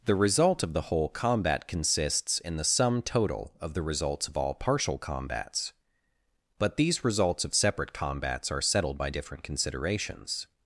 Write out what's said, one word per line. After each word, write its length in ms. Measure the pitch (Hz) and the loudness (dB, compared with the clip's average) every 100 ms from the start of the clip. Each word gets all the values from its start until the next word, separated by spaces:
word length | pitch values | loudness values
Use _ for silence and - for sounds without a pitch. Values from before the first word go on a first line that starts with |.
The 100 | - | 2
result 480 | 98 101 98 175 180 | 4 4 6 4 4
of 100 | 87 | 0
the 80 | 78 | -2
whole 280 | - 82 78 | 0 0 0
combat 580 | - 120 120 87 73 - | 0 2 2 2 0 -2
consists 720 | 87 78 - 73 - - - | -2 0 0 0 -2 -2 -4
in 180 | 85 80 | -4 -2
the 60 | |
sum 400 | 78 - 123 123 | 0 2 2 2
total 500 | - 120 98 58 52 _ | 0 2 2 0 -8 _
of 140 | 82 | -6
the 80 | 76 | -2
results 440 | 78 76 73 71 - | -2 0 -2 -2 -4
of 80 | |
all 200 | 73 69 | -2 -2
partial 420 | 67 - 139 - 67 | -2 0 0 0 -4
combats; 760 | - 67 65 58 - - - _ _ _ _ _ _ _ _ _ | -4 -6 -4 -6 -4 -6 -8 _ _ _ _ _ _ _ _ _
but 180 | 104 | 0
these 280 | - 160 165 | 2 2 2
results 420 | 127 107 90 87 | 0 4 2 2
of 80 | 76 | -2
separate 400 | - 104 - 71 | 2 2 0 -6
combats 560 | - 71 69 67 64 - | -4 -4 -2 -2 -4 -4
are 120 | 69 | -2
settled 380 | - 104 76 69 | 0 2 0 -2
by 140 | 71 | -4
different 340 | 73 - 71 | -4 -8 -14
considerations. 1040 | - 76 - 67 78 104 - - - - - _ | -8 -4 -4 -2 -2 -2 -4 -10 -8 -10 -10 _